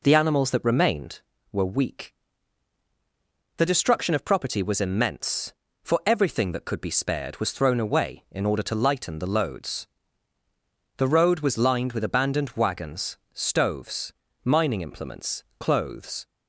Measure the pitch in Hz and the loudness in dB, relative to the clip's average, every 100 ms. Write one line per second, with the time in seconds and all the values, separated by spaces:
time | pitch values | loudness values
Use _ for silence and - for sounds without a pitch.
0 | 139 156 156 147 131 123 120 123 170 76 | 6 6 6 2 2 2 2 4 2 0
1 | 67 - _ _ _ 98 95 113 135 - | -8 -14 _ _ _ -2 0 0 -2 -4
2 | - _ _ _ _ _ _ _ _ _ | -20 _ _ _ _ _ _ _ _ _
3 | _ _ _ _ _ - 165 180 - 240 | _ _ _ _ _ -2 2 2 2 2
4 | - 151 - 196 139 104 95 101 95 95 | 2 -2 2 0 0 -2 0 0 0 0
5 | 117 73 - - - _ _ _ - 170 | 0 -2 -8 -8 -8 _ _ _ -2 0
6 | - 220 185 - 95 82 - 82 85 - | 2 2 2 0 -2 -4 -6 -6 -4 -4
7 | - 78 67 - 110 - 135 123 107 151 | -2 -4 -6 -4 -6 2 2 2 2 0
8 | 80 65 _ 95 104 104 - 107 131 143 | 0 -6 _ -2 2 2 0 0 0 0
9 | - 78 90 107 85 64 - - - _ | -6 -6 -2 0 -2 -6 -10 -10 -12 _
10 | _ _ _ _ _ _ _ _ _ - | _ _ _ _ _ _ _ _ _ -2
11 | 131 160 175 170 143 110 123 123 123 113 | 2 4 4 2 0 2 2 2 -2 -2
12 | 104 127 135 143 139 - 107 87 80 80 | -2 0 0 -2 -2 0 -2 0 -10 -8
13 | - - _ - - 160 120 71 - - | -10 -12 _ -6 -2 2 0 -2 -8 -10
14 | - _ _ _ 123 151 160 104 78 - | -10 _ _ _ 2 2 2 -2 -6 -8
15 | 71 50 - - _ _ - 135 73 58 | -10 -8 -10 -10 _ _ 0 0 0 -8
16 | - - - _ | -10 -12 -12 _